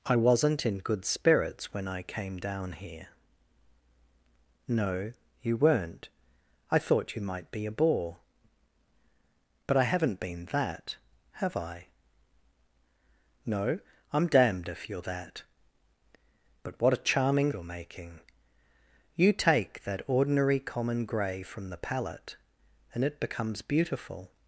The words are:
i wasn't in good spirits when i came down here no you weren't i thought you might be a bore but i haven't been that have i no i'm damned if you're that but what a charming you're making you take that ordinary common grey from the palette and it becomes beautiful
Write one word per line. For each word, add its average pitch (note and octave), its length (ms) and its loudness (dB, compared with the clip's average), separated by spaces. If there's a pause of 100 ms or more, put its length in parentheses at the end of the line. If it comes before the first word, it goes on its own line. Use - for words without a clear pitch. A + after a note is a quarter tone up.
i B2+ 80 4
wasn't B2 500 4
in G2+ 140 0
good G2 260 -4
spirits - 680 2
when G2 140 -4
i F#2 140 -6
came F#2+ 360 -8
down F#2+ 360 -6
here E2 360 -14 (1600)
no G#2 460 -2 (300)
you A#2 140 0
weren't A#2 520 2 (600)
i D#3+ 80 4
thought - 360 0
you G#2 60 -4
might F#2 300 -6
be G#2+ 140 -4
a G#2+ 60 -4
bore G#2+ 480 0 (1500)
but C3+ 100 4
i C3 60 6
haven't B2 380 0
been F2 260 -6
that A#2 500 -4 (360)
have - 240 -4
i F2 320 -8 (1600)
no A2 360 -2 (320)
i'm E3 140 2
damned G2+ 420 4
if - 200 -10
you're F#2+ 120 -6
that F2+ 420 -8 (1200)
but - 180 -10
what B2+ 120 6
a - 120 -4
charming C#3 480 2
you're F#2 100 -8
making E2+ 580 -12 (960)
you G3 160 6
take D3 520 2
that G2 220 -4
ordinary C#3 540 2
common A#2+ 460 -4
grey F#2+ 360 -2
from G2 280 -10
the F2 80 -10
palette G#2 580 -6 (580)
and A#2+ 80 0
it - 180 -2
becomes A2 420 -4
beautiful B2 680 -4 (160)